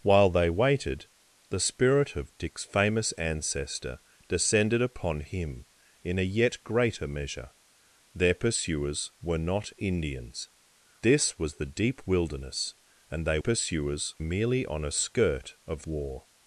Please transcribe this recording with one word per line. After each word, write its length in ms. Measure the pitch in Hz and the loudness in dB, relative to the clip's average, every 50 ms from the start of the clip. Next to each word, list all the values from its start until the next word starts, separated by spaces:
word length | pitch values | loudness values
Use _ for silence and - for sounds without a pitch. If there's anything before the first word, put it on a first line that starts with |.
While 280 | - 101 98 101 101 95 | 6 8 8 8 8 6
they 200 | 87 87 87 85 | 6 4 4 4
waited 580 | 85 90 123 135 143 135 - 69 67 - - _ _ _ _ _ _ _ _ _ | 4 2 4 2 2 0 0 -4 -4 -4 -8 _ _ _ _ _ _ _ _ _
the 100 | 101 92 | -4 -2
spirit 560 | - - - - 127 127 139 143 143 - - | -2 -2 2 2 4 4 4 4 2 0 -4
of 200 | - 69 - _ | -8 -8 -8 _
Dick's 260 | - - 80 _ - - | -8 -8 -8 _ -10 -14
famous 480 | - - 101 101 104 107 113 107 - - | -2 2 2 2 4 2 0 -2 -2 -4
ancestor 880 | - 82 80 78 78 76 - - 71 67 - - - - 65 62 - _ _ _ _ _ | -2 -2 -2 -2 -2 -4 -4 -4 -4 -6 -6 -8 -8 -8 -10 -10 -10 _ _ _ _ _
descended 540 | _ - - - - - 107 107 110 117 117 | _ -2 0 0 2 2 2 4 4 2 2
upon 380 | 123 127 _ - - 87 78 76 | 0 -2 _ -4 -4 -2 -2 -2
him 460 | 73 - - 92 85 76 65 60 - _ _ _ _ _ _ _ - | -4 -6 -6 -6 -6 -6 -8 -10 -14 _ _ _ _ _ _ _ -6
in 140 | 87 90 | -4 -2
a 60 | 95 92 | 0 -2
yet 340 | 92 98 110 117 123 - - _ | 0 2 2 2 2 0 -4 _
greater 440 | - 107 117 123 117 - - 82 | -2 0 2 2 2 0 -4 -6
measure. 440 | 71 71 73 71 67 - 62 60 - _ _ _ _ _ _ _ _ _ _ _ _ _ | -6 -4 -6 -6 -6 -8 -10 -12 -14 _ _ _ _ _ _ _ _ _ _ _ _ _
Their 180 | 92 90 87 90 | 2 2 2 4
pursuers 760 | - - 117 117 - - - 80 73 71 71 76 - - - _ _ | 4 0 0 0 0 -2 -2 -2 -2 -2 -2 -4 -4 -8 -10 _ _
were 160 | - 85 82 | -4 -2 -2
not 340 | 80 80 87 92 104 101 - - | 0 0 0 0 -2 -2 -6 -10
Indians, 720 | - 104 98 90 87 80 76 67 64 60 58 - - - _ _ _ _ _ _ _ _ _ _ _ | -6 -2 -2 -2 0 -2 -4 -6 -6 -10 -10 -12 -14 -14 _ _ _ _ _ _ _ _ _ _ _
this 360 | - 110 139 147 - - - - | 4 4 4 4 2 -2 -2 -4
was 160 | 82 76 - | -4 -4 -4
the 120 | - 78 | -6 -10
deep 360 | 69 69 - 101 127 131 - - | -8 -2 0 0 0 -2 -4 -2
wilderness 680 | 95 92 90 85 78 73 67 65 67 - - - - - _ _ _ _ _ _ _ | 0 2 2 2 0 -4 -8 -10 -8 -6 -8 -8 -8 -10 _ _ _ _ _ _ _
and 160 | - 80 80 | -6 -2 0
they 120 | 80 78 | 0 0
pursuers 760 | 78 - - 113 - - - 87 78 71 71 73 73 - - - - | 0 0 0 0 0 -2 -2 -2 -2 0 -2 -2 -4 -6 -8 -8 -6
merely 460 | 80 80 87 98 110 120 127 131 - | -4 -2 -2 0 0 0 0 0 -2
on 180 | - 76 78 76 | -4 -4 -4 -4
a 80 | 73 | -4
skirt 640 | - - - - _ 123 110 87 71 65 - - - _ _ | -2 -2 -4 -2 _ 4 4 4 2 -2 -6 -12 -20 _ _
of 160 | - 82 71 - | -8 -8 -8 -6
war. 400 | 82 78 73 71 69 65 62 - _ _ _ _ | -6 -6 -4 -6 -6 -8 -12 -14 _ _ _ _